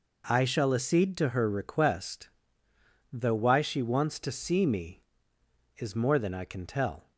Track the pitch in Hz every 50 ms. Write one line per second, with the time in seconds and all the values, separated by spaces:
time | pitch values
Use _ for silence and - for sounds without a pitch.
0 | _ _ _ _ - - 120 127 131 127 - 160 143 135 131 123 - - 170 170
1 | 190 190 185 - 160 127 120 127 117 107 101 101 - - - - 156 139 95 85
2 | - - - _ - _ _ _ _ _ _ _ _ _ _ _ _ _ _ _
3 | _ _ - 120 123 120 113 107 107 123 127 147 147 - - 147 123 113 120 135
4 | 147 156 - - - 139 127 - - - 170 190 196 151 110 92 85 82 87 -
5 | _ _ _ _ _ _ _ _ _ _ _ _ _ _ _ - 120 107 98 113
6 | 117 131 151 143 107 95 92 92 90 - - 95 90 - - 139 135 101 69 64
7 | _ _ _